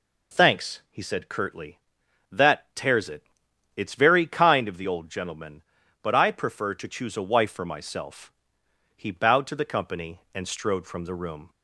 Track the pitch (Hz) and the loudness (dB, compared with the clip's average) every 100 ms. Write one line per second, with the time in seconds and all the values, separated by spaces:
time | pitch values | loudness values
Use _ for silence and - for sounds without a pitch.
0 | _ _ _ - 175 95 - - _ - | _ _ _ 6 6 6 -6 -14 _ -14
1 | 95 95 - - 98 82 76 _ _ _ | -6 -8 -6 -6 -6 -6 -16 _ _ _
2 | _ _ _ 95 143 - _ - 135 120 | _ _ _ 4 4 4 _ -6 0 0
3 | 87 73 _ _ _ _ _ - 98 - | -2 -14 _ _ _ _ _ -10 -8 4
4 | 147 180 165 - 170 139 107 87 95 87 | 4 4 0 4 4 4 0 -6 -4 -4
5 | 80 101 87 80 78 76 _ _ _ _ | -6 -8 -8 -10 -14 -16 _ _ _ _
6 | 107 123 190 214 127 - 101 95 90 - | 0 4 2 0 -8 -4 -6 -4 -10 -8
7 | 120 107 95 120 107 - - 76 - - | -8 -6 2 2 2 -4 -8 -8 -8 -8
8 | 73 - - _ _ _ _ _ _ _ | -8 -14 -20 _ _ _ _ _ _ _
9 | 110 92 110 131 139 143 151 110 92 87 | -10 0 4 4 2 -8 -4 -4 -4 -8
10 | 82 85 _ 98 90 - 110 95 87 87 | -10 -14 _ -10 -8 -6 -2 -2 -4 -10
11 | 87 90 87 76 78 _ | -8 -8 -8 -10 -16 _